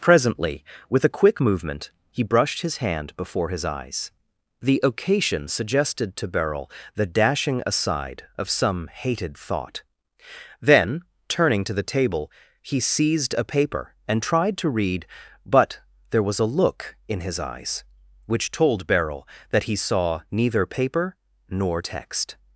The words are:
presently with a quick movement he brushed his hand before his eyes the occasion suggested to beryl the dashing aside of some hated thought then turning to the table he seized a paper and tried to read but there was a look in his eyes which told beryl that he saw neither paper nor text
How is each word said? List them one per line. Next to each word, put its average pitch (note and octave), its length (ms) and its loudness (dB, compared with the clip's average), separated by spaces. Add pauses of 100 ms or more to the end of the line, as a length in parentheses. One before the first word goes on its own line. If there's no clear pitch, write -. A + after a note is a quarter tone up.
presently A2+ 640 4 (240)
with C3 160 2
a D3 40 4
quick - 320 4
movement F2 520 0 (200)
he B2 120 -4
brushed A#2 400 2
his E3 140 -4
hand D#2+ 400 -4
before F2 320 -4
his F2 160 -4
eyes C#2 460 -8 (500)
the C3+ 220 2
occasion C3+ 640 0
suggested A#2 720 -2
to G#2+ 100 -6
beryl D#2 440 -4 (240)
the G#2+ 100 0
dashing B2 640 2
aside C#2+ 560 -4 (140)
of - 120 -6
some F#2 400 -2
hated F#2+ 480 -6
thought - 460 -6 (760)
then B2 420 6 (240)
turning B2 380 2
to A2+ 80 -4
the F#2+ 100 0
table F#2+ 480 0 (320)
he C#3 160 -2
seized D#3 560 0
a A2+ 100 0
paper C#3+ 500 -2 (120)
and A2 160 0
tried F3+ 340 0
to F3 120 -2
read F#2+ 360 0 (400)
but - 360 4 (300)
there A2+ 120 2
was G2+ 160 -2
a A2+ 60 2
look C3+ 520 -2 (100)
in G2 140 -4
his F2 180 -6
eyes B1+ 440 -8 (460)
which A2+ 220 -2
told A#2+ 340 0
beryl D#2 420 0 (220)
that G#2+ 160 2
he G#2+ 100 -2
saw F2 460 0 (100)
neither G#2+ 360 0
paper E3 480 -4 (340)
nor F#2 320 -2
text - 580 -8 (180)